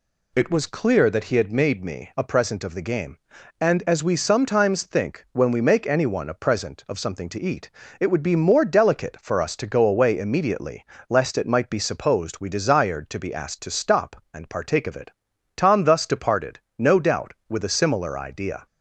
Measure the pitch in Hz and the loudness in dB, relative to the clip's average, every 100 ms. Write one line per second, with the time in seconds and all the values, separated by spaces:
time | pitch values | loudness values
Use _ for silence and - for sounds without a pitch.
0 | _ _ _ 123 - 170 - - 220 247 | _ _ _ -2 0 -2 -2 -4 2 4
1 | 117 107 - 123 101 117 151 104 90 65 | 4 2 0 0 2 0 0 0 -6 -10
2 | - - 135 127 120 104 95 87 87 120 | -8 -8 0 0 0 -4 -6 -8 -6 -6
3 | 73 - _ - - _ 165 175 175 165 | -6 -14 _ -20 -20 _ 0 2 2 0
4 | 165 170 - 220 269 214 202 190 - 156 | 0 -2 2 2 2 2 2 0 -2 -2
5 | 87 - _ 123 123 120 123 220 170 151 | -4 -10 _ 0 2 4 2 2 2 0
6 | 139 92 73 76 - 110 85 - - 98 | 0 -2 -8 -4 0 0 -2 -14 -12 -8
7 | 113 92 87 110 180 73 - - - - | -6 -6 -10 -6 -6 -6 -10 -20 -20 -4
8 | 196 175 160 165 165 269 240 190 220 151 | 0 2 2 2 4 4 4 4 4 2
9 | - - - 101 80 - 107 120 110 101 | -6 -12 -2 0 0 -6 -2 2 4 4
10 | 127 90 104 143 143 90 73 60 _ - | 2 2 -2 -2 -2 -4 -6 -12 _ -20
11 | - 123 131 - - 123 - 107 - 98 | 0 0 2 -2 0 0 0 -6 -6 -2
12 | 151 113 82 - 98 101 101 147 107 78 | 0 0 -2 -8 -6 -4 2 2 2 -4
13 | - 104 92 78 69 - 92 - - 202 | -8 -10 -8 -8 -10 -12 -8 -6 0 0
14 | 73 - _ 80 82 90 - 151 - 69 | -2 -18 _ -18 -10 -10 -2 -2 -2 -12
15 | 65 _ _ _ _ - 185 208 151 160 | -18 _ _ _ _ 0 4 4 4 2
16 | - - - 104 67 - _ - 127 190 | 2 -2 0 -2 -4 -14 _ 0 4 4
17 | 165 101 - - _ 110 98 - 165 110 | 2 -2 -6 -18 _ -4 -2 0 0 0
18 | 85 69 69 69 98 - _ _ | -4 -8 -10 -8 -6 -8 _ _